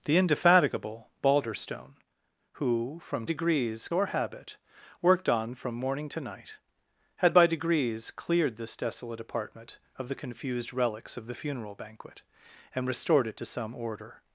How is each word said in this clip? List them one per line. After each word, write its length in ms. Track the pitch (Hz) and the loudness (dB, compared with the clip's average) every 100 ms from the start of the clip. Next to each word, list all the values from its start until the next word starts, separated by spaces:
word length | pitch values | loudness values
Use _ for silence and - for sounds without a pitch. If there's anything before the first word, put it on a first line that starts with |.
The 120 | - 165 | 4 4
indefatigable 920 | 180 156 175 180 143 113 110 113 - _ | 4 6 8 8 6 0 -6 -10 -16 _
Balderstone, 680 | 139 143 117 104 - 117 131 139 _ _ _ _ _ | 4 4 2 -4 -6 -8 -12 -20 _ _ _ _ _
who, 460 | - 135 117 120 165 | -2 2 2 0 -6
from 240 | - 127 | -6 -4
degrees 640 | 113 160 165 156 120 113 - | -2 0 2 2 2 -2 -2
or 160 | 170 196 | 0 0
habit, 520 | 156 110 - - - _ - - - | 0 -2 -6 -14 -18 _ -20 -20 2
worked 300 | 175 180 147 | 6 6 6
on 240 | 117 113 | 2 0
from 200 | 120 131 | -4 -6
morning 360 | 117 131 135 151 | -2 -2 -2 -4
to 100 | 160 | -6
night, 360 | 127 101 - - _ _ _ _ _ _ | -8 -10 -16 -20 _ _ _ _ _ _
had 160 | 175 | 2
by 140 | 160 170 | 4 0
degrees 640 | 165 165 165 123 110 - | 0 -2 0 0 -4 -8
cleared 480 | - - 170 151 110 | -10 -2 0 0 -4
this 180 | 113 - | -8 -4
desolate 420 | 117 - 120 113 | -4 -4 -8 -10
apartment 600 | 113 117 107 113 117 - _ - | -6 -6 -6 -12 -16 -16 _ -10
of 120 | 123 | -8
the 60 | |
confused 600 | 139 131 120 135 123 113 | -6 -6 -6 -4 -4 -4
relics 420 | 123 120 110 - - | 0 0 0 -8 -8
of 100 | 113 | -8
the 80 | |
funeral 400 | 120 151 135 107 | -8 -6 -6 -8
banquet, 460 | 101 107 110 - - _ _ - - - | -10 -14 -14 -16 -18 _ _ -20 -20 -8
and 120 | 131 127 | -4 0
restored 400 | 120 - 151 113 | 0 4 4 4
it 100 | - | -2
to 80 | 117 | -4
some 280 | - 110 | -2 -4
order. 460 | 131 117 104 110 - _ | -4 -6 -6 -10 -16 _